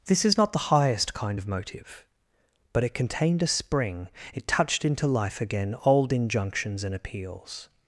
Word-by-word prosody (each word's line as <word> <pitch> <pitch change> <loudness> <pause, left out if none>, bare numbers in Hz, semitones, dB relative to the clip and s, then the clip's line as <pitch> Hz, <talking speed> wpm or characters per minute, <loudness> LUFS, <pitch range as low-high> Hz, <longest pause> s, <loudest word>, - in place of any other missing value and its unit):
This 190 +1 +3
is 210 0 +5
not 210 -1 +4
the - - +1
highest 130 - +3
kind 105 -1 -5
of 100 +1 -8
motive, 95 -1 -9 0.7
but 120 - +2
it 120 - -2
contained 155 - 0
a - - +2
spring, 100 - -1 0.2
it - - -10
touched - - +2
into 145 -1 +1
life 115 -7 -1
again 105 -1 -3
old 135 0 +5
injunctions 105 -4 -2
and 95 -1 -5
appeals. 95 -1 -11
115 Hz, 170 wpm, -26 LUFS, 100-145 Hz, 0.7 s, is